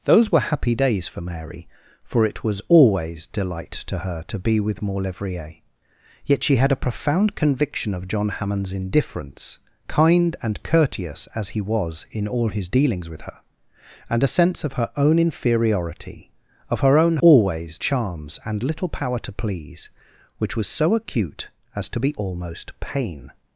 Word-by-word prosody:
Those 225 -1 +6
were - - +6
happy 135 -6 -1
days 115 -7 +1
for - - -9
Mary, 85 0 -9 0.4
for 115 -2 +2
it 110 - -5
was 105 -3 -1
always 95 - +5
delight 90 -6 -5 0.2
to 95 - -3
her 85 -3 -6
to 100 +4 -5
be 110 +3 +1
with 105 -2 -3
Maulevrier; 95 -4 -5 0.7
yet 140 -1 +2
she 140 - +5
had 135 +3 +3
a 135 - -1
profound 165 - 0
conviction 140 - 0
of 90 0 -7
John 105 +1 -1
Hammond's 100 -2 -3
indifference, 95 - -3 0.3
kind 170 +2 +4
and 110 -3 -4
courteous 125 - +1
as 105 -3 -1
he 105 - -3
was 95 -6 -2
in 105 -1 -4
all 120 +1 -1
his 100 -3 -3
dealings 105 - +1
with 80 - -11
her, - - -14 0.7
and 115 +2 +1
a 135 - +5
sense 175 0 +5
of 150 -3 -3
her 120 -3 -1
own 150 +3 +4
inferiority, 115 - -1 0.4
of - - -2
her 135 +1 +5
own 165 +1 +4
always 95 - +5
charms 90 - -2
and 110 0 -3
little 160 +6 -2
power 125 -5 -3
to - - -7
please, 85 -6 -5 0.5
which 115 - -2
was 110 -3 +1
so 160 - +4
acute 115 - -3 0.2
as - - +1
to 120 - -3
be 140 +3 0
almost 90 -4 -7
pain. 85 - -6
110 Hz, 165 wpm, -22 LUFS, 90-135 Hz, 0.7 s, Those